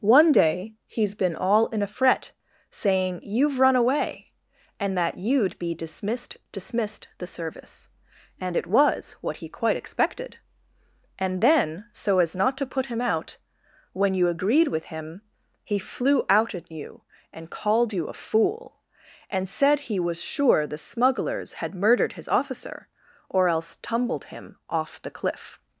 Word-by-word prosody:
"One 275 +10 +7
day 180 - +3
he's 210 -3 -1
been 185 -5 0
all 210 +6 +3
in 215 -2 -2
a - - -1
fret, 255 +6 +2 0.4
saying 185 -3 0
you've 260 +6 0
run 260 0 +6
away, 255 +4 0 0.5
and 195 -2 -1
that 170 -1 0
you'd 220 0 +1
be 170 -1 -3
dismissed 200 +9 -4
dismissed 215 +1 -2
the 180 - -5
service, 165 -3 -6 0.5
and 180 -1 -2
it - - -1
was 280 - +3
what - - -4
he - - -9
quite - - 0
expected; - - -3 0.8
and 185 -1 -1
then, 210 - +3
so 200 -4 +1
as 175 -2 +3
not 225 +9 +1
to 270 -2 -3
put 265 -1 -1
him 235 -2 -3
out, 245 - -1 0.6
when 195 0 +1
you 180 -1 +3
agreed 210 - +3
with 160 - -3
him, 160 +3 -8 0.4
he 205 - -1
flew 260 +8 +1
out 215 +1 +4
at 170 - -10
you, 155 -2 -10 0.3
and 165 0 -12
called 220 +1 +1
you 170 -5 -2
a - - -7
fool, 425 - -1 0.5
and 190 -1 -2
said 280 +8 +3
he 215 -8 -3
was 170 -1 -1
sure 245 - +3
the 150 +1 -6
smugglers 260 - 0
had - - -4
murdered 215 +6 +3
his - - -8
officer, - - -2 0.4
or 185 -1 +3
else 165 0 0
tumbled 235 +1 -2
him - - -13
off - - -3
the - - -8
cliff." - - -6
205 Hz, 160 wpm, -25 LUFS, 180-250 Hz, 0.8 s, One